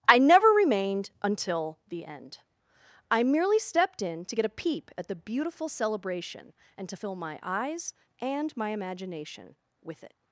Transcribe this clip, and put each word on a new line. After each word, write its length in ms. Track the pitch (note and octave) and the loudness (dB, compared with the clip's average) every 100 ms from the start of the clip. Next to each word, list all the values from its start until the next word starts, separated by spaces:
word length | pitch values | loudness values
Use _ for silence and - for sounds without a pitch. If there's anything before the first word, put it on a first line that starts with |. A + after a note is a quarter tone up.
| - | 8
I 100 | B3 | 6
never 300 | C#4 F4+ A4 | 8 8 8
remained 640 | G#4 F#4 G3+ G3 G3 G3 _ | 6 4 2 0 -2 -6 _
until 560 | G3+ G3+ - E3 D#3 D#3+ _ | -4 -2 -2 -2 -4 -10 _
the 160 | F3 | -12
end. 340 | D#3 D3 B2 - _ _ _ _ _ - _ | -10 -14 -16 -20 _ _ _ _ _ -20 _
I 140 | A3+ | 2
merely 360 | B3 D4+ F#4 G#4+ | 4 4 4 2
stepped 420 | - E4 G4 - | 2 2 2 -2
in 220 | F#3 E3 | -6 -6
to 100 | F3+ | -4
get 120 | A3 G#3+ | -2 -2
a 40 | |
peep 420 | - F4 A#3+ - - | -2 -4 -4 -8 -14
at 120 | F3+ | -10
the 80 | F3 | -10
beautiful 520 | - B3 D#4 - D#4+ | -6 -4 -4 -6 -10
celebration 880 | - G#3+ G#3+ F#3 F3+ - - - _ _ - | -4 -4 -2 -4 -6 -8 -14 -18 _ _ -14
and 100 | F3 | -12
to 60 | |
fill 220 | G#3 G#3 F#3 | -8 -8 -8
my 240 | D#3+ D3 | -8 -8
eyes 520 | - F#3+ C4 E4+ - _ _ _ | -4 -4 -4 -6 -12 _ _ _
and 360 | B3+ C#4 D4+ - | -4 -4 -4 -4
my 120 | G#3+ | -6
imagination 840 | G#3+ F#3 F3+ F#3 D#3+ D3+ - F#2 _ _ _ | -6 -8 -8 -10 -10 -12 -14 -20 _ _ _
with 220 | D#3 D#3 | -16 -16
it. 100 | - _ _ | -18 _ _